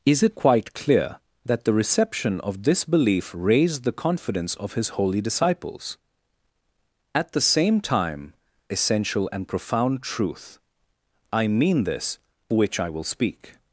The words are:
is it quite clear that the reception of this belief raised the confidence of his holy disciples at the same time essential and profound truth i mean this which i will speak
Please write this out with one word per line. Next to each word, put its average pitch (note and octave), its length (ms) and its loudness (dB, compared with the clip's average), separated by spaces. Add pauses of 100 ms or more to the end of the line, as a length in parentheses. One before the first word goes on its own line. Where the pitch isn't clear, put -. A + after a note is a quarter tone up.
is C#3+ 180 4
it A3 160 2
quite B2 380 4
clear F#2 440 2 (280)
that A#2 200 -2
the A2+ 80 4
reception G#2+ 680 0
of G2 220 -6
this D3+ 220 2
belief A#2 500 2
raised B2 480 2
the A#2+ 100 0
confidence G2 600 -4
of - 180 -8
his A2+ 160 -2
holy G2 320 0
disciples - 760 -4 (1160)
at D#3+ 200 -4
the C#3+ 80 0
same G3+ 400 2
time D#2+ 520 -2 (360)
essential G#2 640 0
and G2 160 -8
profound B2 540 -2
truth - 560 -6 (760)
i A2 160 0
mean C3 360 2
this D#2 340 -6 (340)
which G#2+ 280 0
i F2 100 -4
will D#2+ 140 -6
speak - 520 -6 (180)